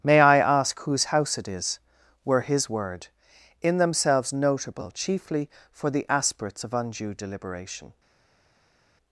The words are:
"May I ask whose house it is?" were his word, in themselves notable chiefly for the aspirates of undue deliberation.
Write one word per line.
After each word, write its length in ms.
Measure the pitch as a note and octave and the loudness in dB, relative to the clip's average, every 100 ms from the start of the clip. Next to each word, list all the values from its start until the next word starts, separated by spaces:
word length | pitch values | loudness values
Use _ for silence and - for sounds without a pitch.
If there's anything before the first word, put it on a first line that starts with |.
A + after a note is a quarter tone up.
"May 160 | C#3+ D3+ | 6 8
I 180 | C#3+ C#3+ | 8 8
ask 420 | C3 C#3+ C3 - | 6 2 0 -6
whose 240 | - C#3 | -4 -2
house 320 | - D#3 C#3+ - | 0 0 0 -4
it 100 | G#2+ | -6
is?" 320 | F#2 - - _ _ _ _ | -6 -6 -8 _ _ _ _
were 160 | - C3 | 0 0
his 280 | C3 C#3+ C3 | 2 -2 -2
word, 380 | A2 G2 F2+ - _ _ _ _ _ | -6 -6 -10 -16 _ _ _ _ _
in 160 | E3+ F3+ | -2 2
themselves 540 | E3+ D#3+ D#3 C3+ B2 | 2 2 2 2 0
notable 600 | C#3 C#3+ C#3 - - F2+ | 0 0 0 -4 -12 -14
chiefly 580 | - - F#3+ - D#3 C#3+ - _ | -8 -4 -4 -2 -4 -4 -12 _
for 180 | - D3+ | -6 -2
the 160 | C#3 - | -2 0
aspirates 560 | C#3 - - G#2 - | 0 0 -4 -10 -10
of 100 | A2+ | -6
undue 400 | A#2+ A#2+ A2 G#2+ | -4 -4 -8 -10
deliberation. 800 | G2 G2+ G2 F#2+ F2+ F#2 - C#2 _ _ _ _ _ _ _ _ _ _ _ _ | -8 -10 -10 -10 -10 -12 -14 -16 _ _ _ _ _ _ _ _ _ _ _ _